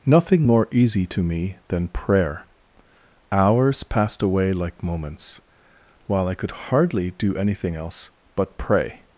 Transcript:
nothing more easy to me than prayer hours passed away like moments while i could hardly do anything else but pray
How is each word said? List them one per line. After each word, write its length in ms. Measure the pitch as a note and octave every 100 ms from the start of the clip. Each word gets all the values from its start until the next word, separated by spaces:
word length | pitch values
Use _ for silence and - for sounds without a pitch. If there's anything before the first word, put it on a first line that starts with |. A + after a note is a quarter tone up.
nothing 420 | - D#3+ F3 F3+ C3+
more 220 | A#2 G#2+
easy 340 | B2 A#2+ G2+ F2+
to 140 | -
me 340 | F2 E2+ F2 F2 _
than 220 | F2 F2
prayer 580 | - - G2 D#2+ D#2 - _ _ _ _ _ _ _ _
hours 500 | G2 G2 A#2 C3+ C3+
passed 400 | - A#2 G#2+ -
away 300 | G2+ F#2+ F#2+
like 280 | F#2 F2 -
moments 600 | F2 E2+ D2+ D2 - - _ _ _ _ _ _ -
while 220 | G2 F#2
i 60 |
could 160 | F#2+ G2
hardly 600 | - - C3 F3 A2 F2+
do 240 | - G#2
anything 400 | F#2 G2+ G2+ F2+
else 340 | E2 D#2+ - - _ _ -
but 200 | F#2+ -
pray 460 | - G2+ A#1 - _